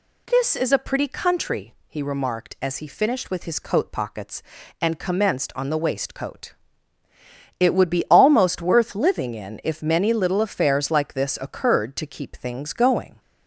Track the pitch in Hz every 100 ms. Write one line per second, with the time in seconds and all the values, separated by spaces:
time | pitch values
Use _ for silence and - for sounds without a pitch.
0 | _ _ - 480 466 - 247 269 - 262
1 | 277 - 359 359 - 117 104 _ _ 151
2 | 143 139 131 113 - - 135 - 147 -
3 | 220 254 - 180 - - - 170 - -
4 | 104 - 101 - - - - _ 165 165
5 | - 180 202 135 - 127 139 156 160 101
6 | - - 104 - - _ _ _ _ _
7 | _ _ - - - _ 180 185 180 175
8 | - 175 277 277 185 - 175 233 226 196
9 | 302 320 127 113 98 107 - 151 151 165
10 | 202 226 185 190 214 - 151 139 143 156
11 | 143 - 139 - 143 - 254 156 110 -
12 | 156 - 139 - 127 123 147 - 247 196
13 | - - _ _